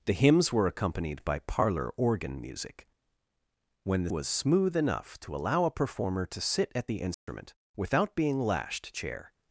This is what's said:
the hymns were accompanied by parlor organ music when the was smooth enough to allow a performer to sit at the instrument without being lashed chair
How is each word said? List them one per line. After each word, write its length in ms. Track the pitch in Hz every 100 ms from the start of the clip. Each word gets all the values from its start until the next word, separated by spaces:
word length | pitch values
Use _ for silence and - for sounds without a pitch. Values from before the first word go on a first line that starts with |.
the 80 | -
hymns 380 | 95 139 165 170
were 140 | 117
accompanied 580 | 92 - 95 82 80 71
by 160 | - 73
parlor 520 | - - 104 82 62
organ 500 | - 120 110 69 67
music 460 | 60 - - - _ _ _ _ _ _ _ _ _ _
when 200 | 95 95
the 80 | 87
was 200 | 82 69
smooth 480 | - 135 180 190
enough 440 | 170 147 64 - -
to 160 | -
allow 300 | 71 82 160
a 60 | 170
performer 540 | - 139 - 95 92
to 160 | 92 -
sit 300 | - - 196
at 140 | 123 -
the 140 | 107
instrument 540 | 92 - - 53 - _ _
without 400 | - 95 139 202
being 240 | - 151 135
lashed 540 | 113 87 - - -
chair 440 | - 73 58 - _ _